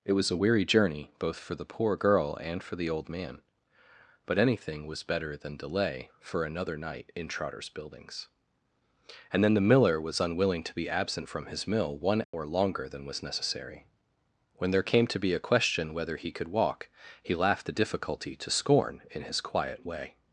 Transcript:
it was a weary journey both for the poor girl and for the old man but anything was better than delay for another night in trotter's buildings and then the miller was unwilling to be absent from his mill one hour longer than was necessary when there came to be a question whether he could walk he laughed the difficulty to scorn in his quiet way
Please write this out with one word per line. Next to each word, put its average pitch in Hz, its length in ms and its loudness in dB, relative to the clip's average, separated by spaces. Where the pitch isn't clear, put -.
it 101 100 2
was 98 180 2
a 90 60 2
weary 101 300 4
journey 85 540 4
both 82 180 -2
for - 200 -8
the 78 80 -10
poor 107 320 0
girl 90 440 4
and 85 220 -6
for - 140 -8
the 85 120 -2
old 78 200 -2
man 78 320 -8
but 92 120 2
anything 80 480 2
was 78 160 -8
better 80 340 -4
than 71 200 -10
delay 71 520 -2
for 82 240 -2
another 80 320 -4
night 76 400 -10
in 82 100 -6
trotter's 67 420 -8
buildings - 600 -14
and 95 100 4
then 107 120 6
the 101 140 4
miller 104 320 6
was 80 200 -4
unwilling 87 420 2
to - 120 -10
be 85 140 -4
absent 85 400 -4
from 76 180 -8
his - 200 -8
mill 92 300 0
one 98 260 2
hour 82 260 -6
longer 87 440 0
than 69 160 -10
was 69 180 -10
necessary - 640 -8
when 92 140 0
there 95 120 4
came 117 240 4
to 98 120 -4
be 95 120 2
a 82 160 -2
question 82 460 2
whether 82 240 -4
he 85 120 -6
could 82 200 -6
walk 92 400 0
he 90 100 -2
laughed 90 340 2
the 80 60 -6
difficulty 76 640 -2
to - 160 -12
scorn - 520 2
in 73 100 -8
his - 180 -6
quiet 69 460 -6
way 78 280 -8